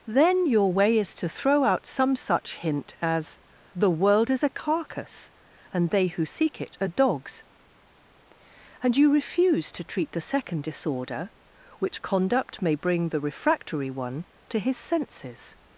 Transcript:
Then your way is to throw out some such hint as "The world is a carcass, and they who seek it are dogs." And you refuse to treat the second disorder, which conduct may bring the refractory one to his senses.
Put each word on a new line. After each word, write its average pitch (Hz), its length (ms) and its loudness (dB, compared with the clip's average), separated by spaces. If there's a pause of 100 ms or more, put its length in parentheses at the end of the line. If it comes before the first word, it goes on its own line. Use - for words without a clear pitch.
Then 339 400 4
your 208 280 4
way 208 240 4
is 208 200 0
to 170 120 -4
throw 277 360 2
out 190 200 2
some 262 300 0
such - 420 -2
hint 147 440 -4
as 165 400 -2 (340)
"The 185 160 2
world 202 400 2
is 262 140 2
a 277 40 0
carcass, - 840 -6 (400)
and 175 180 2
they 190 160 2
who 170 180 -2
seek - 360 -2
it - 200 -10
are 190 220 0
dogs." 170 400 -2 (1400)
And 247 160 2
you 285 160 6
refuse 302 600 2
to - 100 -8
treat - 300 -4
the 262 280 -2
second 156 220 -4
disorder, 135 680 -6 (480)
which - 200 -2
conduct 190 600 0
may 156 140 2
bring 170 320 0
the 156 120 -2
refractory 143 680 -2
one 131 340 -6 (260)
to 220 100 0
his 254 180 -2
senses. - 760 -6 (220)